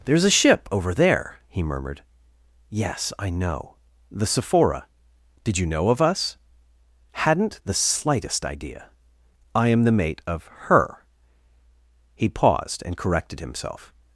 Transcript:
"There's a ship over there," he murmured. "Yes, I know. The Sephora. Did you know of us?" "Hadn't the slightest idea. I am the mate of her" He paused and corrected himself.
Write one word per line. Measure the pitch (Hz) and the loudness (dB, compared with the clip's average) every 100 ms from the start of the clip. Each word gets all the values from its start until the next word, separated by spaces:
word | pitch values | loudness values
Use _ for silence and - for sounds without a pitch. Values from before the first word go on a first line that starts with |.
"There's | - 160 | 2 2
a | 196 | 4
ship | - 294 226 - | 4 6 4 2
over | 101 90 | -4 -2
there," | 90 180 143 - - _ | 2 2 2 -4 -18 _
he | 95 | -4
murmured. | 80 67 67 71 _ _ _ _ _ _ _ | -4 -4 -8 -10 _ _ _ _ _ _ _
"Yes, | 107 107 - - - | -4 -4 -4 -8 -6
I | 101 | -6
know. | 87 90 73 - _ _ _ _ | -2 -2 -4 -10 _ _ _ _
The | - | -4
Sephora. | 107 - - 180 113 69 - _ _ _ _ _ | -2 -2 2 4 4 0 -12 _ _ _ _ _
Did | - 95 | -4 -2
you | |
know | 85 78 98 | -2 0 0
of | 120 | 2
us?" | 160 190 - - _ _ _ _ _ _ _ | 2 0 -6 -8 _ _ _ _ _ _ _
"Hadn't | - 151 160 214 - | -2 0 2 0 -4
the | - | -6
slightest | 95 - - 151 127 - - | -2 -2 -2 0 -2 -2 -6
idea. | 71 71 73 - - _ _ _ _ _ _ | -6 -10 -12 -14 -20 _ _ _ _ _ _
I | 113 117 | 0 2
am | 117 | 4
the | 117 | 4
mate | 113 80 - | 4 0 -4
of | - 82 - - - | -8 -8 -10 -20 2
her" | 165 71 - _ _ _ _ _ _ _ _ _ _ _ | 4 4 -8 _ _ _ _ _ _ _ _ _ _ _
He | - 104 | -4 -4
paused | - 120 82 - - | 2 2 2 -4 -10
and | - 87 | -10 -4
corrected | 95 82 - - | -2 -2 -4 -14
himself. | 64 - - - - _ _ | -12 -10 -10 -12 -18 _ _